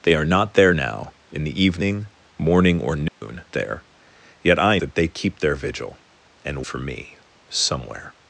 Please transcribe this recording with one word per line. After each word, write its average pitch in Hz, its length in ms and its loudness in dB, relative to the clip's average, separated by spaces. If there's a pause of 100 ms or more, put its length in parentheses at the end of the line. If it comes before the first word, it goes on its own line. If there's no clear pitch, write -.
They 85 120 4
are 78 100 0
not 92 300 0
there 95 180 8
now 62 400 -4 (200)
in 76 120 -6
the 76 200 -2
evening 98 420 0 (320)
Morning 85 420 4
or 69 160 -4
noon 73 460 -6 (100)
there; - 320 -6 (580)
Yet 87 160 6
I 101 200 4
that 73 200 -2
they 85 120 2
keep - 320 -4
their 73 160 0
vigil, 67 420 -10 (460)
And 67 220 -6
for 64 160 -10
me 65 380 -10 (320)
Somewhere. - 640 -6 (160)